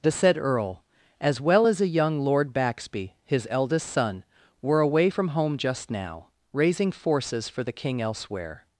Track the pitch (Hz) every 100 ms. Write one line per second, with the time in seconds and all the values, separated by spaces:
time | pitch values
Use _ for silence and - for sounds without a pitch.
0 | 156 - 185 156 135 123 101 92 _ _
1 | _ _ 143 127 147 196 226 190 196 160
2 | 156 151 139 143 143 127 127 - - 107
3 | 95 _ _ 135 107 131 131 160 - -
4 | 113 95 - _ _ _ 131 151 151 156
5 | 185 190 185 151 156 143 131 127 - 107
6 | 92 82 - _ _ 135 160 180 196 -
7 | 170 143 - 120 - - 123 - 143 127
8 | 110 110 - 98 82 78 _